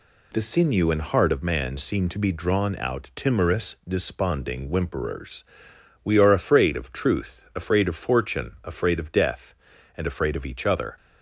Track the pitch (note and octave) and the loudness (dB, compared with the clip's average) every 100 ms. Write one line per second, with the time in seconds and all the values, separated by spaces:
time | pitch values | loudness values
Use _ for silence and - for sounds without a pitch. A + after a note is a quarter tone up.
0 | _ _ _ A2+ G#2+ E3+ E3 G#2 E2 D#2 | _ _ _ -2 0 2 2 2 2 0
1 | D2+ C3 F2 C#2+ E2+ D#2 B1+ C#2 - G2+ | 0 2 2 2 0 -2 -2 -6 -4 -2
2 | F2+ G#2 G2+ D#2+ E2+ F#2+ G2+ - B1+ C2+ | -2 -2 -2 -2 -2 0 -2 -4 -6 -6
3 | - - C3+ A#2 F2 G#2 - - - F#2 | -8 -4 0 2 2 2 -2 -4 -4 0
4 | - - F#2 D2 B1+ B1+ C2+ F2+ F2 C2+ | 0 0 -2 -2 -4 -6 -2 -2 -2 -4
5 | A1+ G1+ - - - - - - _ _ | -6 -8 -12 -14 -16 -20 -20 -20 _ _
6 | - G#2+ G2+ G2 - C#3+ F2+ C#2 - - | 2 6 8 6 6 4 4 0 -10 -2
7 | C#3 E2 - - _ - - G#2 F#2 E2+ | 0 0 -4 -20 _ -12 0 0 2 -2
8 | - A#2+ G#2+ - A#1 - - - F2+ E2 | 2 2 2 -6 -6 -12 -14 -2 0 0
9 | D2+ G2+ D2+ - - _ _ - _ - | 0 0 0 -2 -16 _ _ -20 _ -8
10 | D#2+ - D#2 D2 C#2 C2 G2+ F2+ A1+ - | -8 -2 -2 -2 -8 -4 -2 -2 -4 -12
11 | _ _ | _ _